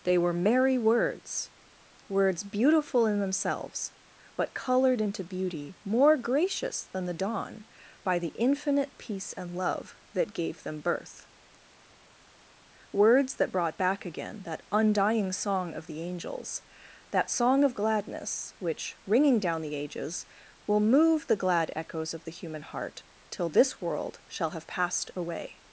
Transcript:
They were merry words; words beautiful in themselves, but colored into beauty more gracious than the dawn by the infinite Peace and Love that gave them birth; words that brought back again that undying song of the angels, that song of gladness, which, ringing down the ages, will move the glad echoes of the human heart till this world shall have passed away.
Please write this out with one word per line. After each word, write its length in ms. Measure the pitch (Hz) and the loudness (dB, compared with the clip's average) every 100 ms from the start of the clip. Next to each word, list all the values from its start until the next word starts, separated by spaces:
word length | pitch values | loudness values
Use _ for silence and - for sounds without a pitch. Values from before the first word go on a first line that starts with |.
They 140 | - 180 | 2 2
were 160 | 175 | 2
merry 460 | 170 190 247 262 254 | 2 2 4 2 2
words; 720 | 220 233 165 - - - - - - - - - - | 2 2 0 -4 -8 -10 -10 -16 -20 -20 -20 -20 -4
words 360 | 196 190 180 | 2 2 0
beautiful 600 | 202 202 262 320 294 247 | -4 2 4 4 2 2
in 140 | 226 208 | 2 2
themselves, 720 | 190 190 185 151 - - - - _ - - | -2 -2 -2 -4 -6 -8 -10 -12 _ -20 -12
but 200 | - - | -4 -4
colored 440 | - - 254 262 240 | -4 0 4 4 2
into 240 | 214 202 | 0 -2
beauty 520 | 175 185 185 165 143 - | -6 -4 -4 -4 -10 -10
more 320 | 196 226 294 302 | -2 4 6 4
gracious 720 | 233 269 381 - - - - | 2 0 0 -2 -4 -6 -8
than 140 | 190 | -6
the 80 | 180 | -4
dawn 520 | 165 196 214 113 110 - - - - | -2 -4 -4 -6 -12 -18 -20 -20 -6
by 140 | 190 175 | -2 0
the 120 | 170 | -2
infinite 680 | - 240 277 - 285 269 - | 0 0 2 0 0 -2 -8
Peace 360 | - 196 - | -8 -8 -8
and 220 | - 180 | -10 -8
Love 400 | 175 180 - - - - | -2 -2 -2 -8 -18 -6
that 200 | 185 156 | -2 -2
gave 300 | - 165 160 | -2 -4 -4
them 180 | 156 156 | -8 -4
birth; 460 | 175 156 - - - - - - - - - - _ - - - - - - - - | -2 -2 -6 -20 -20 -20 -20 -20 -20 -20 -20 -20 _ -20 -20 -20 -20 -20 -20 -20 -6
words 460 | 196 208 254 262 - | 4 6 6 2 0
that 160 | - | 0
brought 260 | 185 170 - | 0 -2 0
back 260 | 185 196 | 0 0
again 380 | 180 156 98 - | -6 -8 -10 -10
that 180 | 175 160 - | -8 -10 -2
undying 600 | 214 214 208 202 226 190 | 2 4 4 2 2 -2
song 400 | 185 208 190 175 | -4 -2 -2 -2
of 140 | 160 160 | -8 -8
the 140 | 156 | -8
angels, 600 | 175 180 - - - - - - - - - | -6 -6 -6 -8 -8 -12 -14 -20 -20 -20 -2
that 180 | 190 - | 0 0
song 360 | - 240 269 | 0 4 4
of 100 | 285 | 4
gladness, 800 | 220 214 214 - - - - - - | 2 0 0 -2 -8 -8 -8 -10 -6
which, 380 | 175 156 - - | -4 -4 -8 -12
ringing 360 | - 226 294 233 | 2 4 6 4
down 200 | 180 165 | 2 -2
the 140 | 156 | -4
ages, 500 | 147 147 - 139 175 - - - - | -6 -6 -6 -8 -8 -14 -20 -20 -12
will 140 | - 208 | 0 2
move 480 | 214 269 330 311 - | 6 6 6 4 2
the 80 | |
glad 380 | 208 185 175 160 | 0 2 2 0
echoes 380 | - 165 160 160 | -4 -6 -6 -6
of 100 | 160 | -8
the 80 | 165 | -10
human 320 | - 165 156 | -10 -8 -8
heart 400 | 156 139 104 - - - - | -8 -6 -6 -10 -20 -20 -16
till 180 | - 170 | -4 2
this 320 | 175 269 - | 4 4 0
world 400 | 170 156 - - - | -6 -4 -6 -10 -16
shall 220 | - 165 | -6 -4
have 140 | 170 | -4
passed 460 | - - 180 - - 185 | -8 -4 -2 -4 -6 -6
away. 440 | 170 165 147 - - | -6 -6 -10 -14 -20